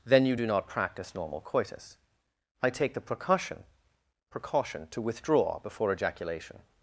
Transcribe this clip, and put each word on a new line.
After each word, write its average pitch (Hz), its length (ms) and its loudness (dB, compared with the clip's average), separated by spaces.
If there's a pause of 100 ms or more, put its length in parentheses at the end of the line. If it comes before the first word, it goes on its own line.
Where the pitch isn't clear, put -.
"Then 131 220 6
you 131 100 2
do 117 140 0
not 101 220 2
practice - 440 -4
normal 80 280 -6
coitus?" - 560 -4 (640)
"I 127 60 4
take 131 260 0
the 110 80 -4
precaution - 640 -2 (640)
precaution - 600 -4
to - 120 -8
withdraw 110 600 2
before 104 340 -2
ejaculation." 85 720 -4 (200)